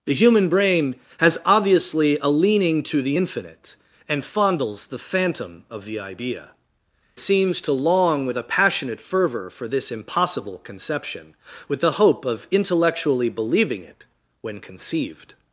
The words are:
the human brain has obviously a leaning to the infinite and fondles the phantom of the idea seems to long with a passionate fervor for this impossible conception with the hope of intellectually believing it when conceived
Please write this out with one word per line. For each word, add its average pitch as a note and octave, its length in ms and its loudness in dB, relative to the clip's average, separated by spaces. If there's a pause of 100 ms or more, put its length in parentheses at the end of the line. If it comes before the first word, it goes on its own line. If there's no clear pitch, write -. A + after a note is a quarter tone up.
the C#3+ 80 0
human G3+ 360 6
brain E3+ 460 2 (240)
has E3 260 6
obviously F3+ 760 4
a C#3+ 80 0
leaning E3+ 540 2
to D3 200 0
the C#3 160 0
infinite F#2+ 580 -6 (320)
and C#3+ 160 -4
fondles D#3 640 -2
the B2+ 120 -12
phantom A#2+ 680 -4
of G#2+ 140 -12
the G#2+ 160 -8
idea F#2+ 520 -10 (680)
seems F#3+ 420 2
to D3 120 -2
long D#3 520 2
with B2 120 -4
a A#2 100 -8
passionate C#3+ 540 -2
fervor B2 480 -2
for - 180 -10
this B2+ 240 -2
impossible A2 680 -2
conception F#2+ 760 -8 (320)
with C#3 140 -2
the E3 180 0
hope G3 240 4
of A#2 260 -4
intellectually E3 760 2
believing A2+ 560 0
it - 220 -20 (340)
when G#2 220 -10
conceived - 720 -4 (180)